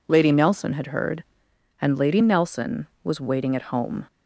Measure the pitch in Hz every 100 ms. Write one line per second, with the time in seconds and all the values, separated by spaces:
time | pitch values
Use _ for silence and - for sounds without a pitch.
0 | - 160 156 147 156 202 - 147 139 143
1 | - 165 - _ _ _ _ _ 143 131
2 | 143 190 226 185 170 - - - 156 _
3 | 165 156 127 135 131 131 - 123 - 107
4 | - _